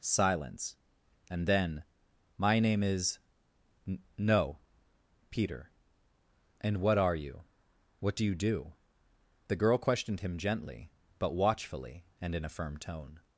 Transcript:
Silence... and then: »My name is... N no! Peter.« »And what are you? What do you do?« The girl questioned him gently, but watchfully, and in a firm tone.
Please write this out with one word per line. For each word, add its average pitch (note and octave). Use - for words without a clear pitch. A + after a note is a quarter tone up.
Silence... F2
and F2
then: F2+
»My G#2+
name G#2+
is... F#2+
N F#2
no! G2
Peter.« F2+
»And G#2
what G#2
are F#2
you? D2
What G2+
do A2+
you G2+
do?« E2+
The G2+
girl A2+
questioned A#2
him F2+
gently, E2
but E2
watchfully, E2+
and F2
in D#2+
a D#2
firm D2+
tone. D#2